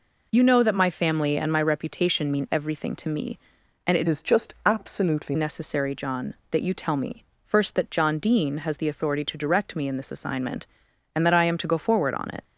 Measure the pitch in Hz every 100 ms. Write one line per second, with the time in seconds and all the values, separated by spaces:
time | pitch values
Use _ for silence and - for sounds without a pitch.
0 | _ _ _ 233 254 247 220 196 185 -
1 | 165 156 147 147 156 160 156 151 156 -
2 | 180 - 147 143 139 151 151 151 165 -
3 | 160 151 - - _ _ _ _ - 180
4 | 170 151 - 226 - - - 214 - -
5 | 185 151 - 143 151 - 160 147 139 139
6 | 139 127 131 - _ 160 175 185 - 143
7 | - - _ _ _ 214 202 - 165 -
8 | 156 151 214 240 143 147 160 147 156 143
9 | 151 143 147 147 147 180 - 160 139 131
10 | - - - 135 127 - - _ _ _
11 | _ 160 165 175 170 170 165 165 - 226
12 | 139 - - - _